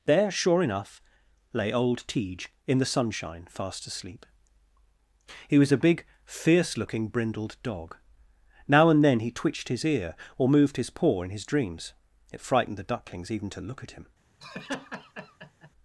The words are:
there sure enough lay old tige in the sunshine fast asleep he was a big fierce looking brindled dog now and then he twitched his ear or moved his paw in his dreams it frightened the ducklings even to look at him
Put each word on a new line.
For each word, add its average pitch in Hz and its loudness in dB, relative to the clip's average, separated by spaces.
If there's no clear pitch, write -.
there 185 4
sure 175 2
enough 104 -4
lay 107 -2
old 123 0
tige 92 -6
in 131 2
the 131 2
sunshine 95 -4
fast - -10
asleep - -14
he 147 6
was 143 6
a 143 6
big 170 2
fierce - 2
looking 110 -4
brindled 107 -4
dog 90 -8
now 151 8
and 151 6
then 131 6
he 117 -4
twitched - -4
his 123 -4
ear 113 -4
or 131 2
moved 143 4
his 120 -4
paw 110 0
in 90 -6
his 104 -10
dreams 101 -4
it - -16
frightened 117 0
the 98 -12
ducklings 101 -8
even 101 -6
to 95 -12
look 101 -12
at - -18
him - -20